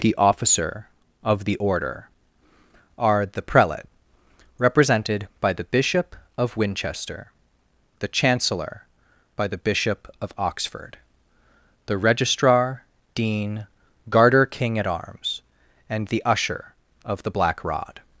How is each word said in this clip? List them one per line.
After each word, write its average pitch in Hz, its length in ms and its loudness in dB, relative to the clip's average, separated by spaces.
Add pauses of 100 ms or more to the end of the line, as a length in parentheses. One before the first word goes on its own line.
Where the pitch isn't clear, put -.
The 110 140 2
officer 101 720 2 (360)
of 104 220 0
the 101 120 0
Order 87 520 -2 (880)
are 104 300 2
the 98 160 -8
prelate, 95 420 2 (720)
represented 120 680 2 (140)
by 98 120 2
the 90 100 -6
Bishop - 520 -2 (240)
of 120 180 -2
Winchester; - 720 -6 (680)
the 101 80 -6
Chancellor, - 800 0 (480)
by 104 120 -2
the 92 120 -6
Bishop - 600 -2
of 101 200 -8
Oxford; - 580 -6 (880)
the 101 140 -2
registrar, 123 840 2 (320)
dean, 107 540 -4 (420)
garter 123 380 6
king 113 320 -4
at 101 80 -2
arms, - 560 -8 (440)
and 107 200 -6
the 113 180 -2
usher - 480 -2 (320)
of 98 160 -4
the - 80 -4
black 90 340 0
rod. - 380 -6 (180)